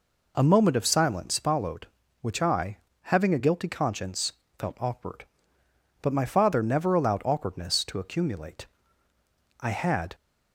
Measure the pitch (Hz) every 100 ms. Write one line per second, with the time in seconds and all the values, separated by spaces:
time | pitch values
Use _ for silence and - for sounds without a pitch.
0 | _ _ _ - 139 202 208 120 - 160
1 | 160 92 - - 151 151 92 78 - _
2 | _ _ 117 - 170 110 92 104 _ _
3 | - 185 196 151 139 175 170 - 139 104
4 | 95 92 - _ _ _ 98 - 123 -
5 | - - - _ _ _ _ _ _ _
6 | 143 139 127 190 214 131 110 143 180 180
7 | 127 101 - 151 98 90 87 - - 101
8 | - - 175 90 78 - - _ _ _
9 | _ _ _ _ _ _ 120 104 180 120
10 | 82 - _ _ _